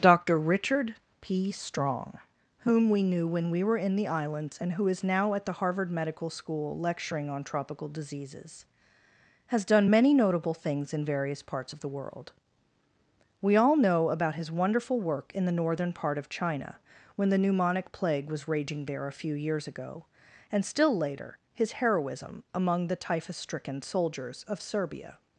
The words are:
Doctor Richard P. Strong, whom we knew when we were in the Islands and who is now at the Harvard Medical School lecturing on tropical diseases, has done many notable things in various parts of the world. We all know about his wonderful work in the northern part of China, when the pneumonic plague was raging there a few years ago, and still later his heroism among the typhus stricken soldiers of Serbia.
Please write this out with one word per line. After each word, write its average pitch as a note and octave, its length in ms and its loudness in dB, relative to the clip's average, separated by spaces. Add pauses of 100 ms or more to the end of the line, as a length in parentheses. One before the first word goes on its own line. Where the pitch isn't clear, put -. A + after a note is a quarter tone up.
Doctor F3 380 6
Richard A3 560 0 (260)
P. F#3+ 300 -2
Strong, - 640 -4 (440)
whom A3+ 280 4
we G3+ 140 4
knew F3 240 2
when E3+ 240 0
we F3 120 2
were A3 140 2
in F#3+ 180 0
the G3+ 120 0
Islands D3+ 540 -4
and F3 140 -2
who G3 120 0
is F#3 160 0
now F#3+ 300 2
at G3+ 120 -2
the F3+ 140 -4
Harvard F#3 320 0
Medical D#3+ 380 -4
School D3+ 500 -6
lecturing E3 500 -4
on C#3 140 -6
tropical D3 460 -6
diseases, C#3+ 760 -12 (840)
has A3+ 180 0
done G#3 260 6
many A#3+ 240 8
notable F3+ 400 4
things C#3+ 400 -4
in D3+ 100 -2
various C#3 380 -2
parts - 320 -8
of D3 80 -14
the - 80 -10
world. - 460 -10 (1080)
We G3+ 140 4
all C4 220 6
know E3+ 340 4
about D#3+ 240 0
his D#3 160 -6
wonderful F#3 480 0
work D#3+ 340 -4
in F#3 120 -2
the F3 80 0
northern E3+ 400 0
part D3 260 -4
of C#3 100 -10
China, D#3+ 500 -6 (360)
when G3 140 0
the G3 100 4
pneumonic F#3 540 0
plague D3+ 400 -2
was D3+ 160 -8
raging D3 380 -2
there C#3 200 -6
a - 140 -10
few D3+ 140 -4
years D3+ 340 -4
ago, C3 380 -12 (440)
and G3+ 140 0
still D4 340 2
later C#3+ 400 -4 (140)
his A3 180 0
heroism D#3 720 -2 (100)
among F3+ 360 0
the F3+ 80 0
typhus E3+ 400 -4
stricken C#3 440 -8
soldiers D3+ 680 -4
of G#3 120 -6
Serbia. - 580 -6 (200)